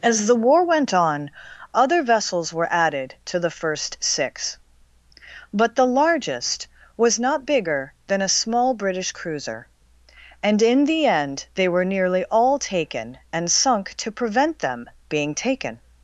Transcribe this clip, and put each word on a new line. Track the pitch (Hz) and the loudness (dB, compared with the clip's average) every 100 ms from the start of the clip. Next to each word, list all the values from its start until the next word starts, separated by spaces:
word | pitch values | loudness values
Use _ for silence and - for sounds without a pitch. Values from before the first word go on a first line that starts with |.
As | 233 220 | 2 0
the | 208 | 2
war | 240 233 320 | 4 6 4
went | 349 311 269 | 4 2 2
on | 185 165 147 143 - - - - | 2 2 0 -8 -14 -20 -20 -4
other | - 262 349 | 2 4 2
vessels | 247 226 - 180 160 | 2 0 2 -4 -4
were | 165 170 | -4 -2
added | 170 165 143 131 - | 2 2 0 -8 -12
to | - 180 | -6 -2
the | 170 | -2
first | - 160 151 - - | -4 -4 -4 -8 -6
six. | - - 131 - - - _ _ _ _ _ _ - - - | -4 -2 -4 -4 -10 -10 _ _ _ _ _ _ -20 -20 -8
But | 208 226 | 0 2
the | 233 | 4
largest | 254 254 311 320 165 123 - - - _ - - | 2 4 2 0 -4 -6 -6 -8 -10 _ -20 0
was | 233 226 | 0 2
not | 247 302 | -2 -2
bigger | 247 285 170 143 135 _ - | 0 0 0 -4 -4 _ -4
than | 196 | -2
a | 190 | 0
small | - 220 233 254 | -2 0 0 0
British | 226 196 185 185 | 0 -4 -4 -6
cruiser, | - 170 147 127 113 - _ _ _ _ - - - | -8 -8 -8 -8 -10 -14 _ _ _ _ -20 -20 -4
and | 202 214 | 0 4
in | 226 262 285 | 4 4 2
the | 320 277 | 2 2
end | 165 143 139 - - | 2 0 -6 -8 0
they | 185 | 2
were | 175 | 2
nearly | 185 196 185 185 - | 0 0 0 0 2
all | 220 247 277 | 2 2 0
taken, | - 185 156 123 113 131 _ | -2 -4 -4 -6 -10 -16 _
and | 165 175 | -6 0
sunk | - 269 220 190 - | 0 2 0 -2 -10
to | 233 | -10
prevent | - 240 214 302 320 | -6 -2 0 0 -2
them | 139 120 120 _ _ | -6 -6 -12 _ _
being | 151 147 147 | -4 -4 -4
taken. | 240 262 131 117 _ _ | -4 -4 -6 -10 _ _